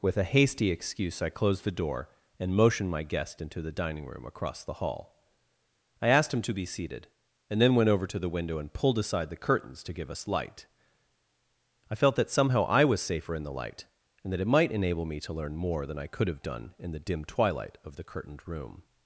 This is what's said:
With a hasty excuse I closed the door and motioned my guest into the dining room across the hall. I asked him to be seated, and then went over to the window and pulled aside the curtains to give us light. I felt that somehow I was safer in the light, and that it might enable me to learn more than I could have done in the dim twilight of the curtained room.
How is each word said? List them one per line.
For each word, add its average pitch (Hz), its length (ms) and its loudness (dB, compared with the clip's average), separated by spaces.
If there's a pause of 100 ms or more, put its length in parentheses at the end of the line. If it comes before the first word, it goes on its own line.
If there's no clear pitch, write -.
With 95 160 0
a 98 60 2
hasty 127 480 4
excuse 85 500 -4
I 82 80 -2
closed 98 340 0
the 104 80 -2
door 73 380 -4 (300)
and 92 160 -2
motioned 107 340 4
my 78 140 -4
guest 76 360 -4
into 80 220 -8
the 80 100 -6
dining 78 360 -4
room 64 180 -12
across - 380 -8
the - 180 -8
hall. - 380 -6 (800)
I 117 60 2
asked 143 260 4
him 123 80 0
to 110 140 -4
be 92 100 -4
seated, 78 420 -10 (440)
and 107 100 2
then 127 140 8
went 113 140 6
over 95 180 4
to 101 100 -6
the 87 120 -2
window 82 280 -2
and 76 160 -8
pulled 131 240 2
aside 90 320 -2
the 82 60 -8
curtains 82 480 -2
to 90 100 -8
give 78 160 -8
us - 180 -10
light. 80 380 -4 (1300)
I 107 40 0
felt 139 200 6
that - 160 2
somehow 127 320 4
I 123 200 6
was 123 180 4
safer 82 340 -4
in 78 80 -4
the 73 80 -6
light, 62 340 -8 (380)
and 95 100 -4
that 90 80 0
it 95 60 0
might 147 240 4
enable 87 340 0
me 78 140 -6
to 82 140 -8
learn 76 220 -4
more 82 300 -2
than 73 140 -6
I 73 80 -6
could 110 200 -2
have 76 140 -4
done 60 380 -8
in 85 120 -6
the 78 80 -6
dim 78 240 -4
twilight 78 600 0
of 71 120 -14
the 76 80 -12
curtained - 440 -12
room. 69 360 -10 (220)